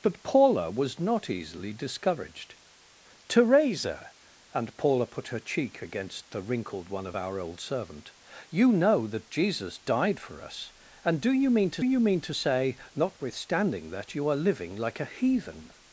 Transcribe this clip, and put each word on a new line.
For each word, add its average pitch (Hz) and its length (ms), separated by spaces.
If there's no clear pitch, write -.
But - 220
Paula 196 480
was 123 280
not 214 300
easily 90 440
discouraged. 127 800
"Teresa," 233 840
and 117 220
Paula 131 300
put - 240
her 117 100
cheek - 420
against 95 500
the 107 100
wrinkled 98 480
one 95 160
of 92 120
our 95 240
old 85 220
servant, 87 540
"you 233 240
know 170 340
that 107 220
Jesus 151 500
died 139 400
for - 220
us, - 320
and 165 160
do 254 120
you 269 180
mean 208 200
to - 120
you 254 180
mean 196 200
to - 120
say, 131 420
notwithstanding 143 960
that, 95 240
you 143 120
are 147 80
living 139 400
like 113 240
a 147 60
heathen." 247 680